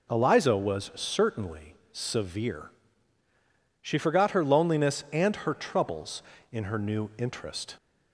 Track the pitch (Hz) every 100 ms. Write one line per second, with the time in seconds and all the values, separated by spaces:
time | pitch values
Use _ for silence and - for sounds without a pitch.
0 | - 117 127 233 143 101 101 98 - -
1 | - - 214 - 95 80 78 - _ -
2 | - 117 95 92 117 78 - _ _ _
3 | _ _ _ _ _ _ _ _ - 151
4 | 165 170 208 196 143 143 170 156 143 -
5 | - 151 196 208 - - - 196 160 80
6 | 76 - - - _ 113 101 110 104 107
7 | 107 107 123 - 78 - - - _ _
8 | _